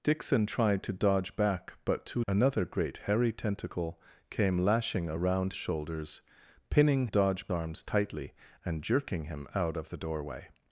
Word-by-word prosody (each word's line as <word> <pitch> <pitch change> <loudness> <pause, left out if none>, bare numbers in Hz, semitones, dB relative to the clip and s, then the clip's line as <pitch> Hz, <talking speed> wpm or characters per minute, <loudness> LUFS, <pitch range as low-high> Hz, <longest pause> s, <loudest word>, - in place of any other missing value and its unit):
Dixon 140 -7 +3
tried 105 -3 +2
to - - -3
dodge 95 -1 +2
back, 105 -4 0
but - - -1
too. 120 - -1
Another 100 0 +3
great - - -2
hairy 115 +3 +3
tentacle 100 -6 -4 0.3
came 95 -4 +2
lashing 95 -2 +2
around 90 +4 0
shoulders, 80 -2 -4 0.5
pinning 140 -4 +5
dodge 95 -3 +2
arms 80 -3 -2
tightly 100 -9 -2 0.3
and 80 -3 -3
jerking 95 - 0
him 75 -3 -8
out 85 -4 0
of 80 0 -6
the - - -7
doorway. 80 -3 -6
95 Hz, 145 wpm, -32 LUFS, 80-105 Hz, 0.5 s, pinning